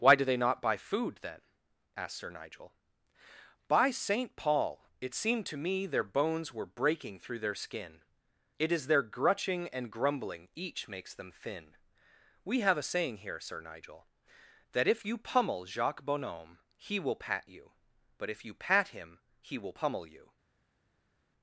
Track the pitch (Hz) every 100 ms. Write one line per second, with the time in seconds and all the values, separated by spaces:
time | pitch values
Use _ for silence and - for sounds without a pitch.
0 | 123 139 131 123 123 - 113 107 - 220
1 | 220 104 87 80 _ _ _ _ _ -
2 | 90 - 90 85 80 - 87 _ _ _
3 | _ _ - - - _ _ 156 269 -
4 | - 214 254 - 151 147 95 73 _ _
5 | 127 - 214 233 - 143 165 190 190 135
6 | 107 135 160 160 156 120 92 - 139 160
7 | 123 95 - 117 107 98 - 113 87 80
8 | _ _ _ _ _ _ 156 170 131 147
9 | 113 120 151 196 - 180 175 131 123 113
10 | 135 143 107 85 87 - 180 - - 95
11 | - - 95 - 117 95 78 - _ _
12 | _ - _ _ - 247 202 160 - 180
13 | 156 104 98 82 - 85 82 80 - 78
14 | _ _ _ - - - _ 123 147 220
15 | 202 240 - 254 196 95 92 104 123 151
16 | 139 143 120 85 82 87 _ _ - 202
17 | 143 110 - 101 - 90 67 _ _ _
18 | _ _ 101 107 113 - - 196 190 104
19 | 85 85 _ _ - 131 98 - 151 110
20 | 82 76 - _ _ _ _ _ _ _
21 | _ _ _ _